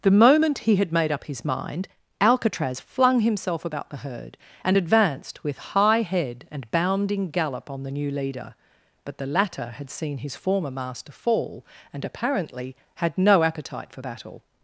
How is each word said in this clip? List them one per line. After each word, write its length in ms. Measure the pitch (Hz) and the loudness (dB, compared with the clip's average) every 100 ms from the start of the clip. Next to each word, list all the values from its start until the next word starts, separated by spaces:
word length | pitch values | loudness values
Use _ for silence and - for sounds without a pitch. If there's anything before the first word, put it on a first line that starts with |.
The 80 | 196 | 6
moment 480 | 202 233 311 311 285 | 8 8 8 4 0
he 180 | - 190 | 2 2
had 140 | 190 | 2
made 200 | 165 156 | 0 0
up 140 | 147 | -2
his 180 | - 139 | -6 -6
mind, 440 | 151 131 - 147 190 _ _ _ | -4 -4 -4 -8 -8 _ _ _
Alcatraz 600 | 208 247 220 - 139 127 | 2 4 0 -2 -4 -4
flung 420 | - - 254 254 | -10 2 4 4
himself 440 | 220 208 - 165 | 2 0 -4 -4
about 240 | 165 151 - | -4 -8 -8
the 80 | 120 | -10
herd 400 | 135 120 117 - - - | -10 -10 -12 -16 -20 -2
and 120 | - | 2
advanced 680 | 196 165 220 185 135 - - | 2 4 4 4 0 -10 -6
with 160 | 147 - | -6 -6
high 420 | - 196 214 226 | -2 2 4 2
head 460 | 180 185 135 123 - | 2 0 -2 -6 -10
and 200 | 147 120 | -10 -2
bounding 580 | 165 180 196 202 196 185 | 0 0 0 0 -2 -2
gallop 400 | 170 156 127 - | -2 -2 -4 -8
on 140 | 135 | -8
the 80 | 135 | -6
new 200 | 143 147 | -4 -2
leader; 440 | 139 139 127 117 - _ _ _ _ | -2 -4 -6 -12 -16 _ _ _ _
but 140 | - - | -14 -8
the 80 | 135 | -2
latter 440 | 160 202 - 120 | 0 0 -4 -10
had 200 | 117 131 | -10 -12
seen 260 | - 151 139 | -8 -6 -6
his 180 | 139 | -8
former 360 | - 190 196 151 | -6 -2 -2 -2
master 420 | 131 127 120 - | -6 -8 -10 -16
fall 500 | - - 214 - 104 _ - - | -6 -2 0 -2 -10 _ -20 -14
and 120 | 143 | -10
apparently 680 | - - 240 254 165 123 131 - _ | -8 -4 -2 -2 -4 -8 -10 -12 _
had 220 | - 170 170 | -4 -2 2
no 240 | 190 190 | 6 6
appetite 500 | 160 160 - 123 - | 4 0 -10 -10 -10
for 80 | - | -10
battle. 460 | 123 117 - 95 _ _ | -10 -10 -12 -16 _ _